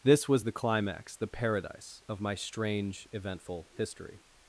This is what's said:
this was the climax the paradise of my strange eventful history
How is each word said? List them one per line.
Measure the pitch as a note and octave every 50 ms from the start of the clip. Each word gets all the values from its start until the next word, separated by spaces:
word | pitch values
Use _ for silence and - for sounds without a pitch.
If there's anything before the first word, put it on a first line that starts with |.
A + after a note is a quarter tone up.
| -
this | C3 D3 C#3+ -
was | - C#3 B2 G#2
the | A2+
climax | - - - A#2 A2 G#2+ G#2 G2 F2 D#2+ - - -
the | - A2+
paradise | G2+ - - A#2 A2+ G#2+ G2 F2 - - - - - - - -
of | - G#2+ F#2
my | G#2 G2+ G2+
strange | - - - - A2 A2 G#2+ G#2+ G#2 G2+ G2 F#2+ - - -
eventful | - G#2 F#2+ G2+ F#2 E2+ - - F2 E2+ D#2+ - -
history | - A2 - - - F#2+ - - F#2+ - - - - -